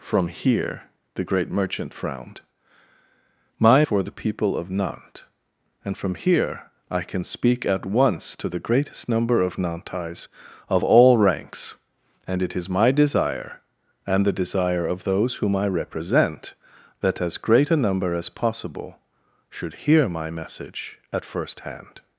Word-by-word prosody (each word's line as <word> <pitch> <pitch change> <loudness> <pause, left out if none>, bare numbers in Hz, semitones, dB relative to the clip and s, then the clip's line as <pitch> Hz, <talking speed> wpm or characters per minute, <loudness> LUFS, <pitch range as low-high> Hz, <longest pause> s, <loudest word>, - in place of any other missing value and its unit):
"From 85 -2 0
here?" 85 - -1 0.2
The - - -3
great 95 -2 -1
merchant 95 -2 -3
frowned. 65 -2 -8 1.2
"My 130 +7 +7
for 105 -10 +2
the - - -9
people 105 -2 -2
of 85 - -5
Nantes, 95 0 -5 0.6
and 100 -1 -5
from 95 -2 -3
here 180 - 0 0.2
I 90 - -1
can 90 0 -5
speak 125 0 +1
at 95 - 0
once 105 - +1
to - - -4
the 90 0 -5
greatest 130 +2 -1
number 115 0 +2
of 90 0 -1
Nantais 85 -1 -3 0.4
of - - +2
all 125 +1 +8
ranks, 95 -8 0 0.5
and 95 0 -2
it 90 - -3
is 90 +1 -3
my 105 +7 +4
desire 150 +1 +1 0.4
and 100 +1 +1
the 100 -1 +1
desire 90 -2 0
of 90 +1 -4
those 105 +7 +1
whom 100 -1 0
I 100 +1 +1
represent 90 -3 0 0.5
that - - 0
as 85 -2 0
great 125 +8 +4
a 165 - +5
number 95 - 0
as 85 0 0
possible 115 0 -5 0.5
should - - -9
hear 150 -6 +6
my 80 -2 -5
message 80 0 -8
at - - -3
first - - -6
hand." - - -12
95 Hz, 150 wpm, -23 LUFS, 90-115 Hz, 1.2 s, all